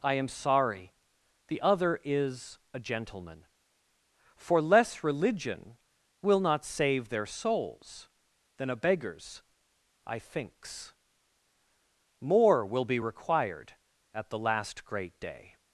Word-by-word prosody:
I 140 -1 +2
am 135 0 -1
sorry 125 -9 0 0.5
the 155 - -5
other 185 -4 +3
is 140 -3 -3
a 130 - -8
gentleman, 100 -9 -8 0.9
for 170 -1 +2
less 215 +6 +5
religion 150 - -2 0.4
will 200 0 +5
not 155 -5 +1
save 135 -6 0
their 105 - -3
souls 225 - -5 0.5
than 135 -1 -5
a 125 - -2
beggar's: 180 - -2 0.6
I - - -6
thinks - - -10 1.3
more 200 - +6
will 125 +5 -2
be 125 -1 0
required 115 -1 -2 0.4
at 110 0 -9
the 110 - -5
last 110 -2 -2
great 95 -4 -8
day. - - -13
135 Hz, 115 wpm, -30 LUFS, 110-170 Hz, 1.3 s, more